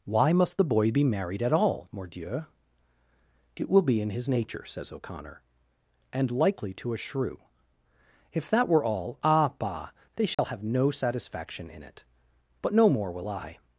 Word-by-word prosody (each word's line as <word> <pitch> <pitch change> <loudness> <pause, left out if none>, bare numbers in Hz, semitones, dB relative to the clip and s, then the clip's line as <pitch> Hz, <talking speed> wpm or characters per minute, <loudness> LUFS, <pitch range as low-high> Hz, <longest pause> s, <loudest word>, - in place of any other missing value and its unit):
Why 110 +10 +4
must 180 0 +3
the 195 - +5
boy 110 -6 +3
be 140 +6 +3
married 100 -5 -1
at 120 - +1
all, 205 +5 +2
mordieu?" 95 - -8 1.1
"It - - -5
will 195 +1 +7
be 120 -7 +2
in 105 - -3
his 120 +5 -4
nature," 125 -4 -2
says - - -7
O'Connor. - - -13 0.7
"And 130 -2 -1
likely 125 - +1
to 120 +5 -6
a - - -3
shrew." 130 +1 -5 0.9
"If 160 -2 -4
that 230 -2 +3
were 160 -2 +5
all! 110 -1 -3
Ah, 155 -3 +5
bah, 95 -7 -6 0.3
they - - +1
shall - - 0
have 105 - -8
no 130 +5 +2
satisfaction 125 -4 -4
in - - -16
it. - - -20 0.6
But - - -1
no 225 0 +7
more 100 - +1
will 90 +3 -8
I." 100 -2 -8
120 Hz, 175 wpm, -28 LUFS, 105-155 Hz, 1.1 s, will